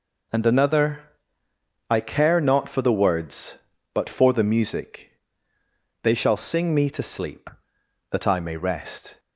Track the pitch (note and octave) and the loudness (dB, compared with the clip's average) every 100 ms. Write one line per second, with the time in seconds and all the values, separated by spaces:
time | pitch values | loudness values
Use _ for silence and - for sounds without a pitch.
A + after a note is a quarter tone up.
0 | _ _ _ A2+ A2+ B2+ C#3+ D3+ D3 C#3+ | _ _ _ 0 2 4 2 2 0 -4
1 | - _ _ _ _ _ _ _ _ A2+ | -16 _ _ _ _ _ _ _ _ -2
2 | - - D3+ E3+ C#3+ C#3 C3+ - B2 G#2 | 0 0 2 2 2 0 0 -2 0 2
3 | G2 E2 D#2+ - - - _ _ _ A2 | 2 0 -2 -4 -4 -8 _ _ _ -6
4 | F#2 - B2+ B2 G#2 A2+ G#2+ D#2+ - - | -6 2 4 4 2 2 0 -4 -8 -18
5 | - _ _ _ _ _ _ _ _ _ | -20 _ _ _ _ _ _ _ _ _
6 | A2+ A#2 B2+ G#2+ - E3+ F3 D3+ C#3+ - | 0 2 2 2 0 0 0 0 0 -2
7 | - - E2+ - - - _ _ _ _ | -4 -2 -4 -8 -20 -20 _ _ _ _
8 | _ F#2 G#2+ F2+ E2+ D#2+ F2+ D#2+ - - | _ -2 0 0 -2 -4 -4 -4 -4 -6
9 | - - _ | -6 -16 _